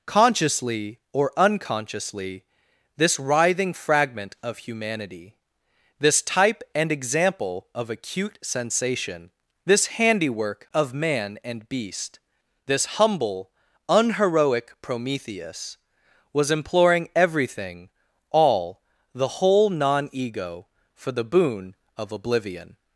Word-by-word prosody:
Consciously 125 - +2
or 140 +1 +1
unconsciously, 110 - -1 0.5
this 165 0 +4
writhing 170 +7 +3
fragment 135 -12 0
of 120 -1 -8
humanity, 110 -5 -10 0.6
this 150 0 +6
type 200 +4 +2
and 155 +1 0
example 150 - -1
of 120 -1 -7
acute 190 - -7
sensation, 120 -7 -3 0.3
this 195 +3 +6
handiwork 150 - +1
of 150 -5 0
man 140 -9 -2
and 115 -2 -11
beast, 120 -9 -7 0.5
this 135 0 +2
humble, 130 - +1 0.4
unheroic 185 - +3
Prometheus, 125 -3 -7 0.6
was 145 +1 +1
imploring 175 +2 +3
everything, 120 - 0 0.4
all, 140 - +3 0.3
the 130 +1 -2
whole 195 +7 +4
non 145 -3 0
ego, 100 -9 -8 0.3
for 135 - -8
the 120 -2 -3
boon 110 - 0 0.2
of 110 -1 -9
oblivion. 105 -5 -5
135 Hz, 100 wpm, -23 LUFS, 110-165 Hz, 0.6 s, this